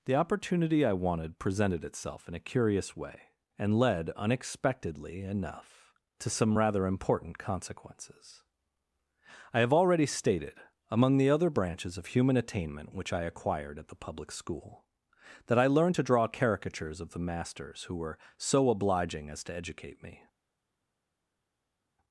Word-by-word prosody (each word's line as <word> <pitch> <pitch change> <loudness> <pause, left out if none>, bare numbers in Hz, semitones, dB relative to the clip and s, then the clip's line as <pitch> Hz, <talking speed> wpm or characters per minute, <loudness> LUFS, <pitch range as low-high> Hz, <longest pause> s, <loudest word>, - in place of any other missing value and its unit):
THE 130 - +2
opportunity 170 -2 +2
I 120 - +3
wanted 85 -3 -2
presented 100 -4 -1
itself - - -10
in - - -11
a 85 - -8
curious 100 -7 0
way, - - -11 0.4
and 105 +1 +2
led, 115 -10 +3
unexpectedly 95 - -3
enough, 95 -4 -8 0.3
to - - -4
some 110 -2 +3
rather 105 -3 +3
important 95 0 -2
consequences. - - -10 1.1
I 115 - +2
have 120 +5 +5
already 175 -2 +6
stated, - - -1 0.4
among 130 +5 +5
the 135 0 +6
other 165 +4 +4
branches 90 - -3
of 85 - -11
human 125 +1 +4
attainment 80 -10 -5
which 90 - -6
I 90 -2 -2
acquired 75 -3 -5
at 80 - -16
the - - -16
public - - -12
school, - - -10 0.6
that 120 0 +5
I 125 - +7
learned 160 +6 +5
to 155 - +1
draw 120 -3 +4
caricatures 75 -5 -2
of 85 - -11
the - - -9
masters 85 -1 -7
who 90 - -8
were 80 -2 -8 0.2
so 135 -3 +4
obliging 90 -8 0
as 75 - -9
to - - -10
educate - - -11
me. - - -17
100 Hz, 145 wpm, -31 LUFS, 85-130 Hz, 1.1 s, I